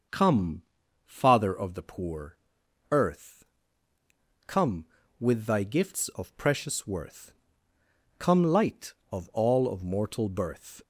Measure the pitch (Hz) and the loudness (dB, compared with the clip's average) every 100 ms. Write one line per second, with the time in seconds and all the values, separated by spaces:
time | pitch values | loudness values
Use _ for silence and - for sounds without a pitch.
0 | _ - 196 123 87 82 _ _ _ _ | _ 2 4 4 0 -6 _ _ _ _
1 | _ - 135 120 101 92 98 90 - - | _ 2 6 6 4 -2 -6 -8 -12 -10
2 | 87 78 76 _ _ _ _ _ _ 147 | -8 -8 -12 _ _ _ _ _ _ 0
3 | 98 - - - _ _ _ _ _ _ | 0 -4 -20 -20 _ _ _ _ _ _
4 | _ _ _ _ - 196 160 87 - _ | _ _ _ _ -4 0 0 -2 -10 _
5 | _ _ 120 117 110 107 101 143 196 - | _ _ 0 0 0 -2 0 -2 -2 -4
6 | - - - - 147 143 151 - - 90 | -8 -8 -12 -2 0 0 -4 -10 -6 -8
7 | 76 - - _ _ _ _ _ _ _ | -8 -16 -20 _ _ _ _ _ _ _
8 | _ _ - 180 170 180 226 - - _ | _ _ 2 4 4 2 0 -4 -20 _
9 | _ 95 85 - 113 127 127 95 90 95 | _ -12 -6 0 2 2 0 -4 -4 -4
10 | 107 - 107 95 85 - - - | -4 -4 -4 -4 -6 -8 -18 -20